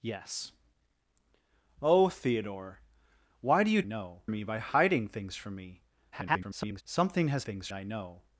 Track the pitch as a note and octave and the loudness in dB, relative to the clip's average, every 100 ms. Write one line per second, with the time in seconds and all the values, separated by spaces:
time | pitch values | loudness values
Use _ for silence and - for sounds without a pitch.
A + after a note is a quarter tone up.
0 | A2+ G2 - - - _ _ _ _ _ | -6 -8 -8 -10 -10 _ _ _ _ _
1 | _ _ _ _ _ _ _ - D3 F3+ | _ _ _ _ _ _ _ -2 6 8
2 | F#3+ - C3 A2+ G#2 G2 F#2+ F#2+ _ _ | 6 2 0 0 -2 -10 -12 -16 _ _
3 | _ _ _ _ A#2+ E3 G#3+ G#3+ G2+ A2 | _ _ _ _ 2 4 6 2 2 -6
4 | F#2 F2 - G#2+ G#2+ A2 - C#3+ F#3 D#3 | -8 -10 -6 -6 -4 -6 2 4 4 4
5 | G#2+ A2 G2 - G#2 G2 F#2 F2+ _ _ | 0 -6 -8 -10 -10 -10 -12 -18 _ _
6 | _ - C#3+ E3+ C#3 - G#2+ G2+ - - | _ -10 0 0 0 -6 -6 -6 -4 0
7 | F#3 - D#3 C#3 - G2+ - G2 G2 A2 | 2 2 2 0 -4 -8 -8 -8 -6 -6
8 | F#2 F2 _ | -8 -12 _